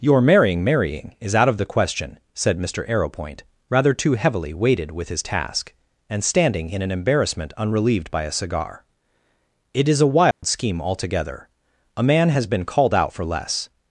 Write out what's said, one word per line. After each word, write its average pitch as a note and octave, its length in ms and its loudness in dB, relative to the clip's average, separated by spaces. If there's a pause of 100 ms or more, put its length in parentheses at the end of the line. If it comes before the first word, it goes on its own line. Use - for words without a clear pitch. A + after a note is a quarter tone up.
"Your C#3 160 6
marrying A#2+ 440 4
marrying G2 560 -2
is G#2 160 -4
out A2+ 120 6
of A#2 120 0
the G2+ 60 0
question," - 520 -2 (160)
said F#2+ 240 0
Mister F2 280 -6
Arrowpoint, D#2+ 580 -4 (260)
rather C3+ 240 2
too C#3+ 220 0
heavily G2 360 -2
weighted F2+ 380 0
with E2 200 -8
his E2+ 120 -4
task, - 540 -6 (340)
and G#2 140 -4
standing F#2+ 480 0
in G2 100 -4
an F#2+ 80 -2
embarrassment F#2 680 -2
unrelieved G#2+ 540 0
by D#2+ 140 -4
a D2+ 80 -6
cigar. E2+ 520 -6 (920)
"It C#3 120 2
is D3+ 140 2
a D3 80 6
wild D3+ 380 2
scheme F2+ 340 -2
altogether. E2 680 -4 (460)
A B2 60 -4
man D#3+ 280 4
has C#3 180 0
been F#2 180 -2
called A#2+ 300 2
out E2+ 180 2
for F2+ 120 -6
less." - 440 -6 (220)